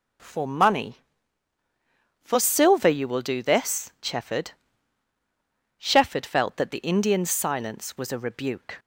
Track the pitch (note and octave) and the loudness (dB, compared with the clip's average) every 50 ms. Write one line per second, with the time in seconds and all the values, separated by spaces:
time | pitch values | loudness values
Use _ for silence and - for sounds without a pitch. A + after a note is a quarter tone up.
0 | _ _ _ _ - - - D#3+ D3 C3+ C3+ D3+ F#3 G#3+ G3+ C#3 - A2+ A#2+ _ | _ _ _ _ -20 -12 -8 -6 -6 -6 2 2 2 2 2 0 -6 -8 -14 _
1 | _ _ _ _ _ _ _ _ _ _ _ _ _ _ _ _ _ _ _ _ | _ _ _ _ _ _ _ _ _ _ _ _ _ _ _ _ _ _ _ _
2 | _ _ _ _ _ - A#3 B3 - - - - D4 F4 G4 D4+ - E3+ D3+ C#3+ | _ _ _ _ _ -2 0 0 0 0 2 4 6 6 6 6 4 2 2 2
3 | C3+ B2 B2 B2+ B2 - C3 B2+ A#2 C#3 D3+ A#3 - - - - - - _ _ | -4 -2 -2 -4 -2 -2 -4 -2 2 2 2 2 2 -2 -8 -8 -8 -12 _ _
4 | - - - A#2+ - - A2+ C3 E3+ - - _ _ _ _ _ _ _ _ _ | -12 -8 -8 -8 -6 -4 -6 -6 -6 -8 -16 _ _ _ _ _ _ _ _ _
5 | _ _ _ _ _ _ _ _ _ _ _ _ _ _ _ _ - - - C#4 | _ _ _ _ _ _ _ _ _ _ _ _ _ _ _ _ -6 4 4 4
6 | C4 - - C#3+ - - - C#3+ B2 - _ - C3+ - - - - E3 F3 G3+ | 4 4 -4 -8 -8 0 0 0 0 0 _ -4 -4 -4 -4 -8 -4 0 0 2
7 | G3+ G#3+ G3+ F#3+ F3+ E3+ - - - D#3 C#3+ C3 A#2 A2 A2 - - - - - | 2 2 0 0 0 -2 -2 -2 -2 -2 -4 -4 -6 -8 -10 -10 -14 -14 -10 -10
8 | C3 - C3+ A#2+ A#2+ A#2+ A#2 - C3+ C3+ A#2+ - _ - - - _ | -6 -6 -6 -6 -6 -8 -8 -4 -4 -4 -6 -6 _ -18 -18 -18 _